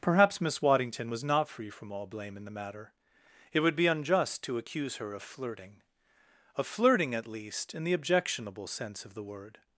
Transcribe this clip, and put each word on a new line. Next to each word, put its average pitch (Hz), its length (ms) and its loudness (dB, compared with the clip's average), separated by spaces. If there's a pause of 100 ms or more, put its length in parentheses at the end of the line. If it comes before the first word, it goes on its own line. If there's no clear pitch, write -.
Perhaps 196 400 6
Miss 160 200 -2
Waddington 127 500 4
was 117 160 -2
not 147 240 2
free 107 220 -10
from 101 220 -12
all 101 140 -6
blame 101 300 -8
in 101 80 -12
the 104 60 -12
matter. 104 420 -10 (600)
It 156 80 4
would 156 140 4
be 170 120 2
unjust 156 580 2
to 123 120 -2
accuse 135 400 -4
her 104 160 -6
of 101 100 -8
flirting 104 600 -10 (760)
of 139 80 0
flirting, 202 480 4
at 113 120 -4
least, 107 460 -8
in 160 120 -6
the 175 80 2
objectionable 131 760 0
sense - 380 -10
of 98 100 -16
the 107 80 -8
word. 101 360 -12 (180)